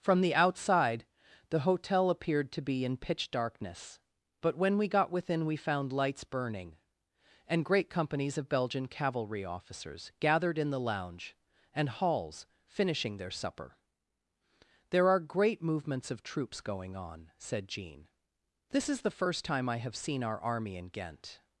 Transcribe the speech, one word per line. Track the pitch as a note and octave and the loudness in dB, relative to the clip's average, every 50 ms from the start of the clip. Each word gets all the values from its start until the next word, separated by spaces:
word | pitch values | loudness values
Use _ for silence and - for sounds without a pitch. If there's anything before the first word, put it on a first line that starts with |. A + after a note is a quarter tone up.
From | - - F#3 F3+ | 6 6 6 6
the | F#3 F3 B2+ | 6 6 6
outside, | D3+ F3 F#3 F3+ - - - F#3+ F3 C#3+ A#2 A#2 A#2 - _ _ _ _ - - - _ _ | 6 6 6 4 0 2 4 6 6 6 4 2 -2 -6 _ _ _ _ -20 -20 -20 _ _
the | D#3+ D#3+ | 0 2
hotel | C3+ F#3 F#3 F3 - - G3+ F#3 F#3 F#3 | 4 4 2 2 2 2 4 4 6 4
appeared | E3+ - - - D3+ D3 C#3+ - - | 2 2 0 0 2 2 0 0 -4
to | - | -6
be | C#3 C#3+ C3+ C3 B2+ | -2 -2 0 0 0
in | B2 B2+ | 0 -2
pitch | B2 - - B2+ - - - | -2 -2 -4 -2 -2 -2 -4
darkness, | - B2+ A#2 A#2 _ - A2 F2+ E2+ - - - - _ _ _ _ _ _ _ _ _ | -2 -2 -2 -2 _ -8 -10 -10 -10 -12 -16 -18 -18 _ _ _ _ _ _ _ _ _
but | - E3 - | 0 0 2
when | D3+ F#3+ G3 G3+ G3+ | 2 2 2 4 2
we | G#3+ | 2
got | F#3 - G3+ F#3+ - | 2 4 2 2 2
within | F3 F3+ - - F3 D#3+ D#3+ | 0 -4 -2 0 0 0 0
we | D#3 D#3 | 0 -2
found | D3 - D#3+ D3 C#3+ C#3 C3 C3 | -2 -2 -2 0 0 -2 -2 0
lights | C#3 C3+ C#3 C#3+ - - | 0 0 0 -2 -6 -10
burning, | _ - B2+ B2 A#2 G#2+ G2 F2+ E2+ D#2+ _ _ _ _ _ _ _ _ _ _ _ _ _ _ | _ -4 -4 -4 -4 -4 -6 -8 -12 -16 _ _ _ _ _ _ _ _ _ _ _ _ _ _
and | - E3 E3+ D3 | -2 0 0 2
great | - F#3+ G3+ - | 4 2 2 2
companies | _ - F3 D#3+ - - C#3+ C#3 C#3 C3+ | _ 0 0 0 0 0 0 0 0 -2
of | D#3 C#3 - | -4 0 2
Belgian | D3 C3 B2+ A#2+ - C3+ C3 | 2 2 2 2 0 -4 -4
cavalry | B2+ - - D3+ C3+ B2 B2 A2 G2+ A2 G2+ G2 | -6 -4 -2 -2 0 0 -2 -4 -4 -4 -6 -4
officers | F2 F2 F2+ _ - F#2 - - D#2+ D2 - - - _ _ | -6 -6 -8 _ -12 -14 -12 -12 -12 -12 -12 -14 -16 _ _
gathered | - D3+ D#3 E3 F3 F3 D#3+ | 2 4 4 4 2 0 0
in | D#3 D3 D3 | 0 0 0
the | C#3 C3 | -2 -2
lounge, | B2 A#2 G#2+ G2 F2+ F2+ F2 F2+ - - - _ _ _ _ _ _ _ | -2 -2 -2 -2 -4 -8 -10 -12 -14 -16 -16 _ _ _ _ _ _ _
and | _ D3 D3+ | _ -2 -2
halls, | C3+ A2 - G3 F3 D#3 A#2 E2+ D#2 D#2 - - _ _ _ _ | -2 -2 0 0 2 2 0 -2 -6 -10 -14 -18 _ _ _ _
finishing | _ - - G3+ F#3 D#3 - - A2+ G#2 | _ -2 0 0 0 0 -2 -2 -4 -4
their | F#2+ F#2 F#2 | -6 -8 -8
supper. | - - - F2+ - - C#2 C2 _ _ _ _ _ _ _ _ _ _ _ _ _ _ _ _ _ _ _ _ _ _ _ _ | -8 -6 -6 -6 -6 -8 -14 -14 _ _ _ _ _ _ _ _ _ _ _ _ _ _ _ _ _ _ _ _ _ _ _ _
"There | - F3+ F3+ | 4 4 6
are | F#3 F#3+ F#3 | 6 6 4
great | D#3+ C#3+ - F#3 G3+ A3 A3 - | 2 -2 2 4 4 4 2 2
movements | E3 E3 D#3+ D3+ C#3+ D3+ C3+ B2+ - - | 0 0 0 0 0 -2 -4 -4 -4 -6
of | B2+ A2 _ | -8 -8 _
troops | - - D3+ C3 - - - | -6 -4 -4 -4 -4 -6 -8
going | - - G2+ F#2+ F#2 F#2 F#2+ | -6 -6 -6 -6 -6 -8 -8
on," | F#2+ F#2 E2 E2 E2 E2 D#2+ _ | -8 -8 -8 -10 -14 -16 -20 _
said | _ - - B2+ G#2+ F#2+ | _ -8 -4 -4 -4 -4
Jean. | - - G#2 F#2+ E2 D2 C#2 D2+ _ _ _ _ _ _ _ _ _ _ _ _ _ | -6 -10 -10 -10 -12 -14 -18 -20 _ _ _ _ _ _ _ _ _ _ _ _ _
"This | - C#4 - - | -2 -2 0 0
is | C#4+ B3 | -4 -2
the | - G#3+ - | -2 -4 -2
first | - F#3 F3+ E3+ - - | 0 -2 0 0 -2 -2
time | - D3+ C3 B2+ B2+ | -2 -2 0 0 0
I | A#2 | -2
have | A#2 A2+ B2 - | -2 -4 -6 -6
seen | - - - D3 C3 B2 | -6 -4 -4 -2 -2 -2
our | A2 A2 - | -2 -2 -2
army | D#2+ A#2 A#2 A2+ A2 G#2 F#2 | -2 -2 -2 -2 -2 -6 -6
in | F2+ F2+ | -8 -10
Ghent." | F2+ - G#2 F2+ E2 D2+ - - - - - _ _ _ _ | -10 -8 -8 -8 -8 -10 -14 -16 -16 -16 -18 _ _ _ _